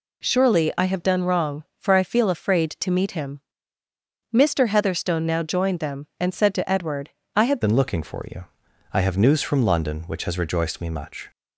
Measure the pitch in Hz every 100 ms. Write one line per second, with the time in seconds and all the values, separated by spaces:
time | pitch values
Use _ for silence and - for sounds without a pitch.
0 | _ _ - 247 262 190 156 - 185 190
1 | 190 185 180 180 151 143 - _ - 190
2 | 185 240 214 175 - 180 160 - 185 180
3 | 190 175 139 143 _ _ _ _ _ _
4 | _ _ _ 226 294 - 233 214 202 175
5 | - 165 160 165 160 180 190 175 147 139
6 | 147 _ 180 - 208 - - 190 165 143
7 | 143 _ _ - 240 277 104 117 131 85
8 | 80 - - - 87 _ _ _ _ 101
9 | 95 92 117 151 - 139 110 85 78 78
10 | 82 85 - 87 82 87 82 - 85 80
11 | 69 - - _ _